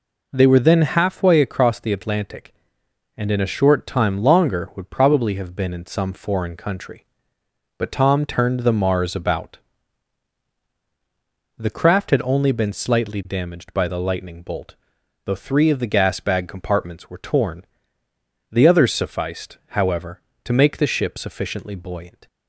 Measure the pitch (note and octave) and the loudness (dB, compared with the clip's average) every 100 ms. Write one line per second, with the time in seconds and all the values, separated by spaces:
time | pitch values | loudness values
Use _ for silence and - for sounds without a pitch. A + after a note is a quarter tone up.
0 | _ _ _ C3 C3 C3 C3 E3+ D3+ E3 | _ _ _ 4 6 6 6 4 4 2
1 | F3+ - F#3+ E3 C#3 - B2 A2 A2 G2 | 0 2 4 4 2 2 2 2 -4 -4
2 | - G#2 G2+ - - _ _ _ _ _ | -2 -4 -4 -12 -18 _ _ _ _ _
3 | _ - G#2 G#2 F#2+ - C#3 - - C3 | _ -8 -2 0 -2 2 4 4 0 -2
4 | G#2+ G2 A#2 F3 D#3+ F2+ F#2 - F#2 - | 0 2 4 4 2 -2 -8 -12 -14 2
5 | C#3 D3 A2+ G2 F2+ F2+ F#2 F2 F2 - | 2 4 0 -4 -8 -6 -6 -6 -8 -4
6 | F#2+ F#2 - F#2+ F2 E2 G#2 F#2+ - - | -4 -6 -4 -2 -4 -6 -8 -8 -10 -18
7 | _ _ _ _ _ _ _ _ - - | _ _ _ _ _ _ _ _ -8 0
8 | C3+ C#3+ D3 - B2 B2+ A#2+ A2 F#2+ F#2 | 2 2 0 -2 0 0 0 2 2 0
9 | F2+ F#2+ F2 E2+ F2 - _ _ _ _ | -2 -4 -2 -4 -6 -20 _ _ _ _
10 | _ _ _ _ _ _ _ _ _ _ | _ _ _ _ _ _ _ _ _ _
11 | _ _ _ _ _ _ A2+ - E3 F#3 | _ _ _ _ _ _ -6 0 2 2
12 | - C3 C3 C#3 C#3 A#2 G#2 G2 - A#2 | 0 -2 0 0 0 0 -4 -4 -2 -2
13 | G#2+ G#2 - F#2+ F2+ E2+ - - F2+ F2 | -2 -8 -6 -6 -6 -12 -6 -2 -2 -2
14 | F#2 F#2 F2 E2+ E2+ D#2+ - _ _ _ | -4 -4 -8 -16 -10 -10 -10 _ _ _
15 | _ _ - F#2+ - C#3 D#3 C#3 A#2+ G2+ | _ _ -6 -6 -2 2 2 0 0 2
16 | F#2+ - - F#2 F2+ F#2+ - G2+ F2 E2+ | 0 0 -2 -2 -4 -12 -2 -2 -2 -14
17 | - F2+ - C#3+ G2 E2+ _ _ _ _ | -16 -18 -2 -2 -2 -6 _ _ _ _
18 | _ _ _ _ _ A2+ D3 F3 A#2+ - | _ _ _ _ _ 4 6 6 2 0
19 | F2+ - D#2+ E2 - - _ G#2 F#2+ F2 | -6 -4 -8 -10 -16 -20 _ 0 0 -2
20 | F2 F2+ _ _ - B2 D3 - D3 - | -6 -16 _ _ -2 2 2 2 -2 -2
21 | F#2 - - - G2+ G#2 - G2 F2+ F2 | -4 -6 -14 -8 -8 -8 -10 -12 -10 -12
22 | F2 _ _ _ | -12 _ _ _